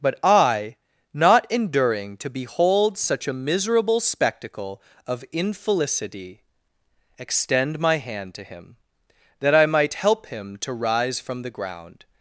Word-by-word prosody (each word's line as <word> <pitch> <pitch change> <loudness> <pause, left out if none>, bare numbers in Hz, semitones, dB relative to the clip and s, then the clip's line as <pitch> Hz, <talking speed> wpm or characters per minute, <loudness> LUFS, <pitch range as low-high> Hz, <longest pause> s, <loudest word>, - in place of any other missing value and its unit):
But 135 - -1
I, 115 - +4 0.4
not 170 +11 +6
enduring 130 - -1
to 140 - -9
behold 180 - +1
such 205 - -2
a 140 - -2
miserable 215 - 0
spectacle 100 - -3 0.3
of 125 +1 -6
infelicity, 165 - -3 0.8
extend 135 +4 0
my 160 -1 +2
hand 105 -8 -10
to 100 - -12
him, 95 +7 -19 0.6
that 145 +2 +3
I 155 0 +8
might 150 -1 +1
help 215 +3 +1
him 100 -5 -11
to 130 - -6
rise 120 +2 -1
from 125 -1 -9
the 125 - -8
ground. 85 -5 -12
135 Hz, 135 wpm, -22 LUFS, 110-175 Hz, 0.8 s, I